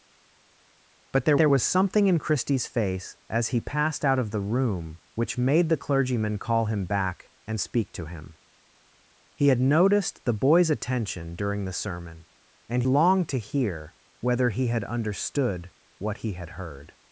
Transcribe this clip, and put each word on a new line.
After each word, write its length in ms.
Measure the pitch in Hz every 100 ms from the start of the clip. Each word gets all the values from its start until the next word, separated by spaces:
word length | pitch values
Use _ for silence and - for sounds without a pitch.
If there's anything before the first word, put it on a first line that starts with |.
| _ _ _ _ _ _ _ _ _ _ _
But 120 | 131
there 140 | 151 147
there 140 | 151
was 140 | 139
something 440 | - 185 196 214 196
in 120 | 175
Christie's 480 | - 151 - 135 -
face 500 | 120 101 92 - - _
as 200 | 117 117
he 120 | 120
passed 440 | - 147 151 151
out 140 | 143 131
of 120 | 110
the 100 | 104
room 580 | 101 123 127 92 82 78 _
which 220 | - 117 -
made 320 | 123 156 165
the 80 | 160
clergyman 640 | - 139 127 120 107 104
call 280 | - 117 110
him 180 | 107 92
back 440 | 101 95 90 - _ -
and 140 | 110
speak 320 | - 117 104
to 140 | - 80
him. 300 | 82 80 80 _ _ _ _ _ _ _ _ _
He 140 | _ 143
had 120 | 123
noticed 640 | 131 151 190 202 - -
the 80 | -
boy's 380 | 107 135 170 165
attention 640 | 135 - 127 107 87 82
during 300 | 87 101 101
the 80 | 95
sermon, 520 | - 104 87 85 80 80 _ _ _ -
and 140 | 123
longed 440 | 127 139 170 190 170
to 80 | 131
hear 560 | - 143 113 80 76 _ _ _
whether 300 | 123 123 123
he 180 | 104 123
had 160 | 117
understood 840 | - 117 107 98 - 143 127 90 87 _ _ _
what 200 | 104 101
he 160 | 110
had 160 | 90 85
heard. 440 | 76 87 69 76 _ _